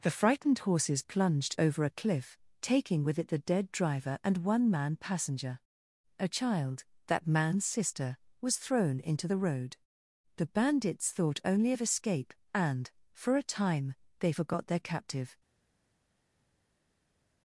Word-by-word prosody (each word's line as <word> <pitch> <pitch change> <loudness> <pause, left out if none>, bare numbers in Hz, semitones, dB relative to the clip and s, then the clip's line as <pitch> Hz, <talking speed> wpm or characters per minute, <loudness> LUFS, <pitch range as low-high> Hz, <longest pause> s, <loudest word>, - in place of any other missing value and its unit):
The 170 - +2
frightened 255 - +4
horses 155 - +2
plunged 170 -9 +1
over 155 -1 +3
a 145 - +1
cliff 165 - -2 0.2
taking 245 - +2
with 155 +3 0
it 170 - -2
the 160 -3 0
dead 185 +6 0
driver 140 -6 -1
and 190 -3 +1
one 225 +3 +4
man 150 -5 +1
passenger. 135 -8 -3 0.6
A 190 - +1
child, 170 - -1 0.2
that 165 0 +1
man's 160 +5 +3
sister, 135 - -1 0.2
was 250 -1 +1
thrown 195 - +1
into 155 +4 -2
the 195 +2 +1
road. 135 -10 -2 0.6
The 170 - 0
bandits 215 - +1
thought 155 -6 0
only 215 +7 +4
of 255 -2 -1
escape, 190 - 0 0.2
and, 140 -10 0 0.2
for 255 - +1
a 285 - +1
time, 165 - -1 0.3
they 175 -3 +3
forgot 170 +2 -3
their 175 0 0
captive. 140 -6 -6
170 Hz, 140 wpm, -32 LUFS, 145-205 Hz, 0.6 s, frightened